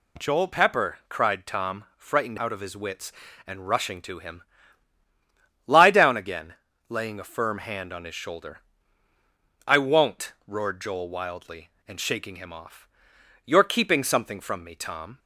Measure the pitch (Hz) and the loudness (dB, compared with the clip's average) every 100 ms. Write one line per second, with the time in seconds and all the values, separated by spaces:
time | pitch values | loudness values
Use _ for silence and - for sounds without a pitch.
0 | _ - - 147 185 - 202 127 95 - | _ -8 -2 0 0 2 2 2 -2 -6
1 | _ - 113 98 - 104 95 98 107 _ | _ 0 0 0 -4 -4 -4 -6 -14 _
2 | - 147 123 110 117 104 101 101 101 95 | -2 -2 0 -6 -6 -6 -10 -8 -8 -8
3 | - - - - - 95 92 120 - 90 | -14 -16 -20 -20 -14 -12 -2 -2 -2 -10
4 | - 87 85 85 _ _ _ _ _ _ | -10 -12 -12 -16 _ _ _ _ _ _
5 | _ _ _ _ _ _ - 151 185 196 | _ _ _ _ _ _ 6 8 10 10
6 | 151 117 95 85 82 - _ _ _ 117 | 6 4 -4 -8 -10 -20 _ _ _ -6
7 | 113 104 92 - 113 104 107 101 90 87 | -6 -8 -10 -4 -2 -4 -6 -8 -8 -12
8 | 85 - - 85 82 - _ _ _ _ | -12 -12 -10 -12 -14 -18 _ _ _ _
9 | _ _ _ _ _ _ - 143 135 156 | _ _ _ _ _ _ 2 2 6 6
10 | 135 - - _ - 104 104 92 107 92 | 4 0 -14 _ -10 -4 -4 -6 -6 -6
11 | 87 90 90 90 - 82 80 _ - 95 | -6 -6 -8 -10 -14 -18 -20 _ -18 -10
12 | - 113 101 90 90 82 82 - _ _ | -4 -4 -6 -16 -14 -16 -16 -20 _ _
13 | _ _ _ _ - 165 202 - 214 156 | _ _ _ _ 4 4 6 2 2 2
14 | 131 127 110 101 - 98 85 85 - 82 | 2 -2 -2 -12 -8 -8 -8 -12 -10 -10
15 | 82 127 | -12 -16